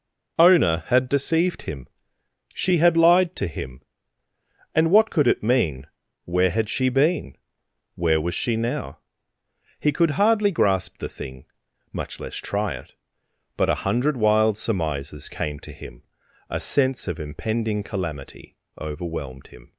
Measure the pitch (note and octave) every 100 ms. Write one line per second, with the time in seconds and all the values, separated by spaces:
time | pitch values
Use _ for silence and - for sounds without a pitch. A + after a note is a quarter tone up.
0 | _ _ _ - F3 F3+ F#2 D#2+ - B2+
1 | B2+ C#3+ - E3 F3+ - - C#2 B1+ _
2 | _ _ _ _ _ - - F3 E3+ E3
3 | E3 F3+ F3+ - F2+ F2+ C2+ B1+ _ _
4 | _ _ _ _ _ _ _ D#3+ E3 G3
5 | G#3+ - A#2+ - G#2+ B2+ E2+ C2+ C#2 _
6 | _ _ - F2+ F#2 F#2+ G#2+ - C3 B2+
7 | D#3 F3 C#2 - _ _ _ _ _ -
8 | E2+ D#2+ E2 - - A2+ A#2 C#3+ C#2 C#2
9 | _ _ _ _ _ _ _ _ D3+ C#3+
10 | E3 C#3+ G#3+ G#3+ G#3 D#3 G#2 F#2+ - _
11 | D2+ - C#2 C2 - _ _ _ _ F#2
12 | D2 - C2+ - - G2+ G#2 B1+ - _
13 | _ _ _ _ _ - F2 D#2 G2 A#2
14 | C#3 C3+ G#2+ G#2+ A2 G#2 - G2 D#2+ C#2+
15 | C2+ D2 - - D#2+ D2 - C#2+ C#2 A#1+
16 | _ _ _ _ _ E2 - - C3 C3
17 | - E2 D2+ D2 A2+ A#2 A2 G#2 - G2+
18 | E2+ C#2+ C#2 - - _ _ - D#2 D2+
19 | F2 D#2+ C2+ C2 - B1 A#1+